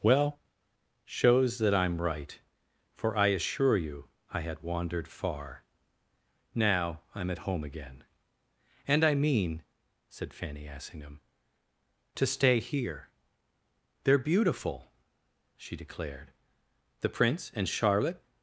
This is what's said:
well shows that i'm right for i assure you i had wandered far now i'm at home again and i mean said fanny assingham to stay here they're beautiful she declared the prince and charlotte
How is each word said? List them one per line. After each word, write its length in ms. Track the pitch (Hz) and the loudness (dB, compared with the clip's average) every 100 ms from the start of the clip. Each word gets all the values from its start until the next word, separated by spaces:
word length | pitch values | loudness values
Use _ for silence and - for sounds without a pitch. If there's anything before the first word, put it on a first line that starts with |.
well 360 | 110 139 147 - _ _ _ _ _ _ | 6 4 4 -2 _ _ _ _ _ _
shows 520 | - - 123 123 127 110 | -14 4 6 6 2 2
that 140 | 107 | 2
i'm 280 | 98 90 85 | 4 2 0
right 380 | 85 78 71 - _ _ _ _ _ | -2 -2 -8 -16 _ _ _ _ _
for 240 | - 113 107 | -4 -2 2
i 100 | 101 | 2
assure 500 | 95 - - 135 104 | 2 -2 0 2 2
you 320 | 80 71 - _ _ | 0 -8 -14 _ _
i 120 | 87 | -6
had 240 | 82 71 | -4 -6
wandered 440 | 85 87 85 87 78 | -4 -2 -2 -4 -6
far 560 | - 95 73 69 67 _ _ _ _ _ _ _ _ _ | -6 -6 -4 -10 -14 _ _ _ _ _ _ _ _ _
now 480 | 120 107 92 85 80 _ | 0 2 2 0 -6 _
i'm 160 | - 90 | -6 -4
at 80 | 87 | -4
home 240 | - 90 | -2 -2
again 420 | 73 78 67 67 _ _ _ _ _ _ _ _ - | -4 -8 -12 -16 _ _ _ _ _ _ _ _ -2
and 180 | 151 | 2
i 100 | 156 | 2
mean 480 | 143 151 127 87 80 - _ _ _ _ | 2 2 2 0 -4 -10 _ _ _ _
said 240 | - 76 | -10 -10
fanny 340 | - 80 73 73 | -8 -10 -8 -10
assingham 540 | 71 - 80 73 73 _ _ _ _ _ _ _ _ _ | -12 -12 -12 -14 -18 _ _ _ _ _ _ _ _ _
to 120 | - 135 | -4 -2
stay 320 | - 131 120 | 2 2 2
here 500 | - 143 107 73 - _ _ _ _ _ _ _ _ _ | 0 -4 -4 -6 -14 _ _ _ _ _ _ _ _ _
they're 160 | - 135 | 2 2
beautiful 680 | 131 185 196 131 87 67 - _ _ _ _ _ _ _ | 4 2 2 0 -4 -6 -14 _ _ _ _ _ _ _
she 200 | - 82 | -12 -12
declared 560 | 78 - 78 69 69 _ _ _ _ _ _ _ | -10 -8 -8 -8 -16 _ _ _ _ _ _ _
the 80 | 104 | -6
prince 420 | - 117 160 - | 2 2 2 -6
and 140 | 107 95 | -4 -4
charlotte 520 | - 107 101 143 180 _ _ | 2 2 2 0 -4 _ _